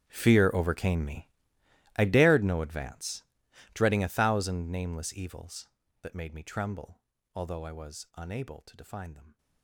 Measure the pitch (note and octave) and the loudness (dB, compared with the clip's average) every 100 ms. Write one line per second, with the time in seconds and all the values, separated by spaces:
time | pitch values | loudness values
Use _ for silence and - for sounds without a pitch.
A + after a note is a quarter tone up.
0 | _ - B2 A2+ F#2+ F#2 E2+ D#2+ F#2+ F2 | _ 2 6 8 8 4 0 0 0 0
1 | D2 D2+ - _ _ _ _ _ _ - | -2 -8 -14 _ _ _ _ _ _ 0
2 | G#2 A#2 D#3+ D3 G2 E2+ D#2 D#2+ C2+ - | 4 6 8 6 4 0 -2 -6 -10 -10
3 | - - _ _ _ - - - A2 G#2 | -12 -12 _ _ _ -20 -20 0 2 2
4 | F#2 - A2 G#2+ F#2+ F2+ E2+ F2+ F2+ E2 | 0 2 2 2 -2 -4 -4 -4 -4 -6
5 | D#2 - F2+ E2+ E2+ - - _ _ _ | -8 -8 -10 -10 -14 -16 -18 _ _ _
6 | - F2 E2 D#2 - - G2+ F#2+ - - | -12 -10 -10 -10 -10 -6 -4 -6 -12 -20
7 | _ _ _ F#2 F2 E2+ D#2+ D#2+ D2+ D2+ | _ _ _ -8 -6 -6 -8 -10 -12 -14
8 | - - E2+ A2 C3+ D2+ - - - G2+ | -16 -12 -8 -8 -8 -14 -18 -20 -14 -12
9 | F2 C#2+ D2+ _ _ _ | -12 -14 -20 _ _ _